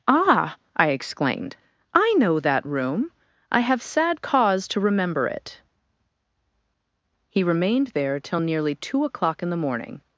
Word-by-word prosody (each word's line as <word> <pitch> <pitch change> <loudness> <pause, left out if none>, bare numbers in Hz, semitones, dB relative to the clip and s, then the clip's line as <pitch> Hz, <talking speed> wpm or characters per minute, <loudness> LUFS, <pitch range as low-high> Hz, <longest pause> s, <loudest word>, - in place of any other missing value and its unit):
"Ah!" 360 +4 +4 0.2
I - - +5
exclaimed. - - -3 0.4
"I 440 0 +5
know 170 - +4
that 145 -4 +1
room. 145 - -3 0.4
I 235 - +4
have 250 0 +1
sad 325 +1 0
cause 200 -9 +2
to - - -1
remember 185 -8 +1
it!" - - -10 1.7
"He 195 - +1
remained 185 +11 +1
there 140 -8 -2
till 170 +4 -4
nearly 160 -3 -1
two 275 - -2
o'clock 175 - -2
in 175 - -2
the 170 -1 -3
morning. 130 -7 -5
185 Hz, 140 wpm, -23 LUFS, -, 1.7 s, I